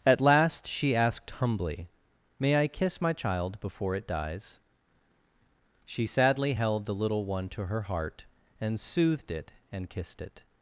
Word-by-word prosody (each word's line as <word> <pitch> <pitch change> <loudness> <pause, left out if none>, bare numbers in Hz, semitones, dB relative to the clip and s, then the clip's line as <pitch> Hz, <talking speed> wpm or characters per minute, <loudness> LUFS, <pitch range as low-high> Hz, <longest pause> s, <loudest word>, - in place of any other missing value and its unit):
At 130 -1 +8
last 150 +3 +6
she 140 -4 +1
asked 115 0 +1
humbly," 90 - -2 0.5
May 140 +2 +4
I 145 0 +5
kiss 185 +5 -1
my 165 -1 +2
child 95 - -3
before 95 -1 -4
it 105 +4 -6
dies?" 80 +6 -6 1.3
She 115 - -3
sadly 135 +3 +4
held 110 -3 0
the 105 - -2
little 105 0 -1
one 95 -1 -4
to 100 +1 -6
her 110 +4 -3
heart, 85 -6 -6 0.3
and 110 0 -2
soothed 160 - +1
it 80 -3 -8 0.2
and 95 -2 -8
kissed 90 0 -9
it. - - -14
110 Hz, 160 wpm, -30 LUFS, 95-135 Hz, 1.3 s, At